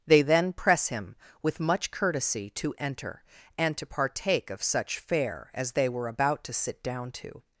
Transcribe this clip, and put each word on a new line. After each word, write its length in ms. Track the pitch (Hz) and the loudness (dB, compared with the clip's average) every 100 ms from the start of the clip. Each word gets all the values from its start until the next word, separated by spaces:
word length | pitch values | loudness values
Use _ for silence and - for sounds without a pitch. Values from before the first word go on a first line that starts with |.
They 160 | - 156 | 8 6
then 320 | 143 165 180 | 8 4 4
press 340 | 180 - 175 - | 0 2 4 2
him, 280 | 113 95 - - _ | -4 -8 -14 -20 _
with 180 | 156 - | -2 0
much 320 | 160 185 - | 0 0 -2
courtesy, 580 | - 190 151 - 113 101 | -2 0 0 -2 -4 -6
to 220 | - 151 - | -6 -6 -4
enter, 460 | 143 135 101 - _ - - - | -6 -6 -10 -12 _ -20 -16 -2
and 200 | 165 151 | -2 -2
to 80 | |
partake 640 | - - 135 - 196 160 - | -8 -2 -2 -2 0 0 0
of 140 | 98 | -4
such 360 | - 131 104 - | 0 0 -2 -8
fare 520 | - 165 123 80 - | -2 0 0 -4 -10
as 200 | - 127 | -6 -2
they 140 | - 131 | 0 0
were 200 | 123 120 | 0 -6
about 360 | 113 139 147 | 0 0 0
to 80 | - | -4
sit 280 | - - - | -4 -4 -4
down 300 | 127 123 127 | -6 -6 -8
to. 300 | - - - _ _ | -10 -12 -14 _ _